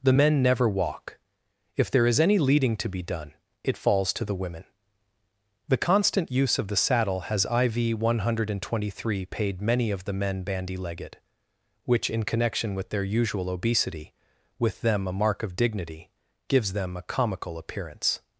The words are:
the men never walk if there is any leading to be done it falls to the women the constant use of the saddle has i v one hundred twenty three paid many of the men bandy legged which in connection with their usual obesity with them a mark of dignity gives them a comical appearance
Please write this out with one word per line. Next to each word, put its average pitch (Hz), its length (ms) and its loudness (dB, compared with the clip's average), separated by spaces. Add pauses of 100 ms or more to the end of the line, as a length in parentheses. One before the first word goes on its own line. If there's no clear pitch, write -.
the 131 100 6
men 143 300 6
never 127 280 4
walk 90 500 -4 (560)
if - 160 0
there 120 160 4
is 120 140 4
any 196 180 4
leading 131 380 4
to - 120 -6
be 90 140 -4
done 78 300 -6 (320)
it 127 100 0
falls 98 380 2
to - 100 -4
the 104 120 -2
women 87 280 -6 (1040)
the 131 100 4
constant 190 520 2
use 131 280 0
of 101 100 -4
the 101 80 -2
saddle 98 560 0
has 101 140 0
i 123 240 2
v 117 240 0
one 113 240 0
hundred 107 420 0
twenty 104 340 -2
three 101 300 -2
paid 98 380 -4
many 117 280 2
of 95 140 -2
the 101 80 -4
men 98 300 -2
bandy 92 340 -4
legged 85 400 -8 (720)
which 120 240 2
in 113 140 0
connection 113 500 0
with 95 160 -4
their 101 140 0
usual 101 440 0
obesity 87 640 -4 (480)
with 113 220 0
them 101 260 0
a 92 60 -2
mark 104 280 0
of 90 140 -6
dignity 92 540 -2 (400)
gives 107 240 2
them 92 240 -4
a 90 40 -8
comical 95 560 -2
appearance - 640 -6 (200)